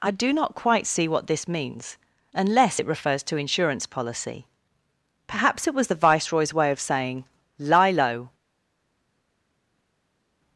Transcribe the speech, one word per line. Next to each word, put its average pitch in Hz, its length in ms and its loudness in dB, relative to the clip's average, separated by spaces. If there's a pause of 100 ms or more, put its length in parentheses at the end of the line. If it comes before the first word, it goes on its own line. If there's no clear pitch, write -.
I 196 100 0
do 233 220 0
not 311 220 -2
quite - 320 0
see 165 200 0
what 160 200 -2
this 156 200 -2
means, 135 500 -8 (360)
unless 208 480 2
it - 80 -2
refers 139 360 -2
to - 140 -4
Insurance 143 500 -2
Policy. 120 600 -8 (800)
Perhaps - 400 -2
it 311 60 0
was 262 160 0
the 180 80 0
Viceroy's 156 580 2
way 151 180 2
of 139 80 -2
saying: 131 460 -4 (340)
"Lie 170 320 4
low." 127 380 -2 (2250)